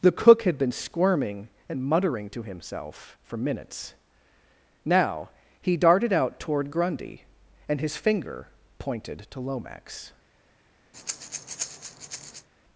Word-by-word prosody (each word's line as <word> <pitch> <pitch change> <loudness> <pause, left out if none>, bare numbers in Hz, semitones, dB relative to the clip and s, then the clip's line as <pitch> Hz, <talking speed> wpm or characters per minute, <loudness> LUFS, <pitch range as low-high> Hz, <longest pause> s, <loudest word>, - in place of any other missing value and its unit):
The 180 - +8
cook 230 +6 +9
had 180 -7 +2
been 135 -2 +1
squirming 135 - 0 0.2
and 130 0 -4
muttering 140 - +1
to 120 - -7
himself 95 -6 -11
for - - -9
minutes. - - -5 0.9
Now - - +2 0.3
he 180 -1 +1
darted 180 +8 +6
out 180 - +2
toward 145 -2 -2
Grundy, 170 +3 -3 0.4
and 150 -1 0
his 150 +1 -3
finger 215 0 -1 0.3
pointed 115 -5 -7
to 135 - -11
Lomax. 130 - -8
150 Hz, 110 wpm, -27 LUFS, 125-180 Hz, 0.9 s, cook